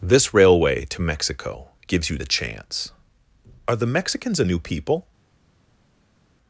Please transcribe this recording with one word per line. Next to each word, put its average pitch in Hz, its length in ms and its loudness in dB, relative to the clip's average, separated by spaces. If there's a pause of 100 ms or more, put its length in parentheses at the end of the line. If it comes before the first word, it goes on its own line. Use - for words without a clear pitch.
This 120 300 4
railway 85 520 6
to - 160 -8
Mexico 71 720 -6 (120)
gives 87 240 -2
you - 80 -4
the - 100 -6
chance." - 680 -8 (720)
"Are 120 80 0
the 117 160 -2
Mexicans 190 480 -2
a 107 60 4
new 90 160 2
people?" 110 480 -4 (1400)